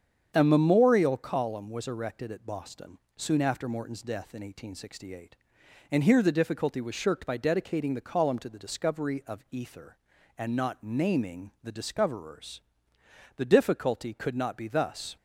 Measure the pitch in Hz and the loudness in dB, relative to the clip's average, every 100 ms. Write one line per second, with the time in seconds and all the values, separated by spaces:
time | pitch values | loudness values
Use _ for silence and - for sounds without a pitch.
0 | _ _ _ 156 147 151 160 196 247 226 | _ _ _ 4 6 6 6 6 6 6
1 | 151 131 - 147 117 107 104 113 123 113 | 4 0 -4 -4 -2 -6 -8 -8 -8 -6
2 | 110 - 117 104 113 101 - - 95 - | -8 -8 -12 -12 -10 -12 -12 -18 -20 -20
3 | _ - - 156 139 123 127 113 117 113 | _ -10 0 2 2 0 -4 -6 -8 -10
4 | 113 107 - 110 101 95 107 95 104 - | -6 -8 -8 -12 -12 -12 -14 -12 -14 -14
5 | 98 90 85 _ _ _ _ - _ 147 | -14 -14 -16 _ _ _ _ -20 _ 4
6 | 147 262 180 156 160 151 147 127 117 - | 6 8 6 2 0 0 -2 -4 -8 -2
7 | 202 175 - 123 151 180 - 160 143 123 | -2 -2 -4 -2 0 0 -2 -2 -2 -4
8 | - 180 151 123 120 107 - - 160 156 | -2 0 2 0 -6 -14 -12 -2 -2 -2
9 | 147 139 - 107 _ 127 123 - 82 _ | -4 -4 -8 -12 _ -10 -10 -14 -20 _
10 | _ _ _ - 117 120 127 - 107 120 | _ _ _ -8 -2 0 -2 -4 -4 0
11 | 185 170 98 87 98 _ 117 107 - - | 2 0 -2 -8 -14 _ -12 -10 -8 0
12 | 202 113 78 76 - - _ _ _ _ | 0 -2 -12 -16 -18 -20 _ _ _ _
13 | _ - - - 123 254 - 135 135 113 | _ -20 -20 -8 6 6 6 0 0 -2
14 | 117 107 147 123 123 101 113 147 101 - | -6 -4 -4 -2 -4 -4 -4 -2 -2 -6
15 | - - | -14 -14